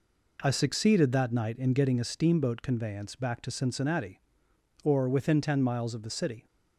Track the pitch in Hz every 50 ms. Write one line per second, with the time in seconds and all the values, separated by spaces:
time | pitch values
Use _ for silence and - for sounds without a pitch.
0 | _ _ _ _ _ _ _ - - 139 131 - 151 139 - - - 214 220 185
1 | 151 127 123 131 131 113 120 123 110 110 113 - 131 127 123 135 143 135 127 120
2 | 117 - - _ 156 165 170 165 135 123 117 110 - - 127 113 117 107 101 101
3 | 104 98 - _ 131 123 120 - - 127 - - 135 127 - - 135 143 170 165
4 | 110 90 - _ _ _ _ _ _ _ _ _ _ _ _ _ _ 151 143 135
5 | 131 127 131 139 - - 156 151 - 156 143 139 131 120 120 120 117 117 117 117
6 | 107 113 - - 180 151 110 110 _ _ _ _ _ _ _